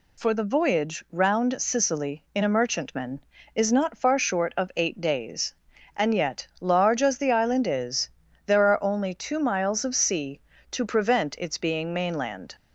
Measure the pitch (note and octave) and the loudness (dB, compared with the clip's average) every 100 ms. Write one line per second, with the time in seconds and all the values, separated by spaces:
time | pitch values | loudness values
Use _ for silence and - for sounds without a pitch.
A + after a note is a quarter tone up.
0 | _ - A#3 A3 G#3 C#4 E4 E3+ D3+ D#3+ | _ -4 0 0 0 2 2 2 -2 -8
1 | - E3+ F#3+ G#3+ B3 B3 - B3 - D3+ | -10 0 2 2 0 -2 -4 -2 -2 -2
2 | C#3+ C#3+ _ G#3 G#3 G#3+ A#3+ - C3+ C3+ | -4 -8 _ -2 2 2 0 -2 -6 -8
3 | B2+ C#3 _ - - - A3 B3 D#4 - | -8 -10 _ -20 -8 -2 2 2 2 0
4 | B3+ C4+ - F3+ E3+ - F#3 - E3 - | 2 2 0 0 -2 -2 -4 -2 -4 -2
5 | E3 C3+ A2+ E2+ - _ _ - - - | -2 -2 -4 -8 -8 _ _ -20 -16 -2
6 | A3 G#3+ C#3+ A#2+ - _ F3+ F3+ G#3 A#3 | 0 2 0 -4 -16 _ 2 4 4 4
7 | C#4 C4 C#4 A3+ A#3 B3+ A3 C3+ B2 B2+ | 0 2 0 2 2 0 0 -2 -4 -6
8 | - _ _ _ - G3+ G3+ G3+ G3+ G3+ | -6 _ _ _ 2 4 6 4 2 0
9 | F#3+ F3+ - D#4 C#4 F#3+ F#3+ G#3+ C4 B3+ | -4 -6 -6 -2 0 2 0 0 -2 0
10 | - F3+ C#3 C#3 _ _ _ - A#3 A3 | 0 0 -4 -10 _ _ _ -4 0 0
11 | G#3 A#3+ D3 - F3 - E3 D#3+ E3 F3 | 2 2 0 -4 -8 -4 -2 -2 -2 -2
12 | F3+ E3 A#2+ F#2+ F2+ - _ | -2 -2 -4 -8 -14 -18 _